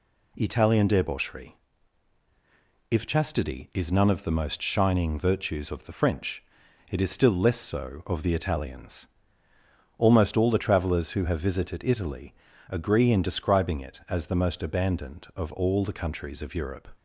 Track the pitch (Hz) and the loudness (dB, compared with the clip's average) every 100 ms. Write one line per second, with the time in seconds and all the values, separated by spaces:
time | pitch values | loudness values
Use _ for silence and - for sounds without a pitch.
0 | _ _ _ - 104 120 110 110 101 101 | _ _ _ -4 -2 2 4 6 4 4
1 | 71 67 - 65 62 _ _ _ _ _ | 2 -4 -8 -10 -18 _ _ _ _ _
2 | _ _ _ _ _ _ _ _ _ 113 | _ _ _ _ _ _ _ _ _ -2
3 | - 156 151 - 80 65 65 - 80 92 | 0 0 0 0 -2 -6 -8 -6 0 4
4 | 101 87 - 80 76 - - - 98 92 | 4 2 0 -2 -2 -4 -4 0 2 2
5 | 82 76 92 95 - 73 73 78 - - | 0 0 0 0 -4 -6 -6 -10 -12 -2
6 | 139 80 - - _ _ _ _ _ 90 | 0 0 -8 -12 _ _ _ _ _ -2
7 | 92 - 127 90 110 120 - 73 65 71 | 0 4 4 4 2 2 -2 -4 -8 -12
8 | - 85 87 82 98 80 69 65 58 - | -6 -2 0 -2 -2 -4 -4 -12 -12 -12
9 | - _ _ _ _ _ _ _ _ - | -12 _ _ _ _ _ _ _ _ 2
10 | 113 117 101 113 110 87 - 98 92 87 | 6 8 6 2 2 0 2 2 4 0
11 | 82 101 85 82 95 90 87 82 - 120 | 0 -2 -2 0 0 -2 -4 -4 -2 -2
12 | 82 64 71 _ _ - - 92 85 110 | -2 -8 -14 _ _ -20 -10 -8 2 4
13 | 123 107 85 - - 98 90 76 65 - | 4 4 2 -2 2 2 2 -4 -8 -18
14 | - 90 - 90 90 - 80 90 95 87 | -6 -6 -2 0 0 -2 -4 -2 -2 -2
15 | 69 76 - - 78 - 92 98 98 - | -6 -14 -16 -10 -8 -2 0 0 -2 -4
16 | 82 78 73 71 73 85 69 67 - - | -6 -6 -10 -10 -8 -6 -8 -10 -16 -20